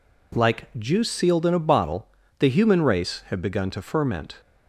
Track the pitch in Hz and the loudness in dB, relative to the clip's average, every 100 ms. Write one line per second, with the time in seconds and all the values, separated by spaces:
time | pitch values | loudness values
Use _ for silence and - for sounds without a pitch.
0 | _ _ _ 117 113 117 - - 107 190 | _ _ _ 0 0 0 -8 -10 -2 -2
1 | 233 - 175 170 170 175 156 135 80 87 | -2 0 0 2 2 0 2 2 2 -6
2 | - _ _ _ 143 139 226 180 147 90 | -8 _ _ _ 2 4 4 4 2 2
3 | 87 - - 98 98 101 95 98 - 156 | -2 -8 -8 -6 -4 -2 -4 -6 -4 -2
4 | 143 85 - - _ _ | -2 -4 -8 -20 _ _